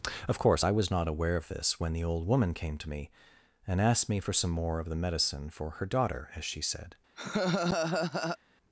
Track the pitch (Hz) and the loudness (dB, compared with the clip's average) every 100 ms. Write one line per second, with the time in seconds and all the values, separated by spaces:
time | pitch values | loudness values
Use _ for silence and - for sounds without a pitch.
0 | - - - - 120 82 90 104 95 92 | -6 -6 -4 4 6 6 4 4 2 0
1 | 82 78 82 85 - - - - 82 80 | 0 0 2 0 -2 -4 -4 -2 -2 0
2 | 85 82 85 135 92 80 80 76 76 73 | 0 0 2 2 2 0 -4 -6 -6 -8
3 | 73 - - - _ _ - 92 110 117 | -8 -16 -20 -20 _ _ -2 2 4 4
4 | - 101 95 - 90 82 82 80 82 80 | 2 -2 0 0 0 0 0 -2 -2 -2
5 | 87 80 - 71 73 - 78 - 98 131 | 0 0 -2 -2 -10 -8 -8 -6 -2 0
6 | 113 67 - 80 - 78 78 78 - - | 0 -2 -10 -10 -10 -6 -6 -6 -10 -18
7 | _ - - 220 185 185 175 170 160 165 | _ -12 -4 0 2 2 2 2 2 0
8 | 170 - 165 - _ _ _ | 0 -2 -4 -6 _ _ _